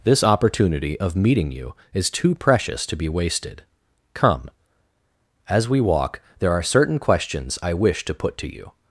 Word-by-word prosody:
This 135 +5 +5
opportunity 100 -9 +2
of 95 -3 -3
meeting 95 - +2
you 65 -1 -12 0.2
is 95 -1 0
too 175 +1 +1
precious 135 -8 +1
to - - -5
be 80 - -4
wasted. 85 +1 -3 0.5
Come. - - +2 1.0
As 110 +3 +1
we 135 +1 +3
walk 110 - 0 0.2
there 95 - +1
are 85 0 0
certain 150 - +3
questions 65 - -1
I 85 0 -2
wish 110 +5 +1
to - - -5
put - - -5
to - - -9
you." - - -17
95 Hz, 170 wpm, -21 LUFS, 85-115 Hz, 1.0 s, This